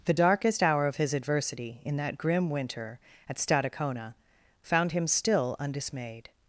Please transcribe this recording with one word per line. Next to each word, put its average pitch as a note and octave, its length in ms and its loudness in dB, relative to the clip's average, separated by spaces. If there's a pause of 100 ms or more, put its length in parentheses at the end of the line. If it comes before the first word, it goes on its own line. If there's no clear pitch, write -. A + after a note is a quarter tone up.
The F3 80 2
darkest F#3+ 500 4
hour D3 240 4
of C#3 80 -2
his C#3+ 180 0
adversity B2+ 720 -2
in D3 140 -2
that D3 200 -4
grim E3+ 320 0
winter B2 500 -6 (280)
at C3+ 80 -6
Stadacona C3 760 -2 (500)
found E3+ 300 0
him E3+ 140 0
still D3+ 520 2
undismayed. C3 720 -6 (200)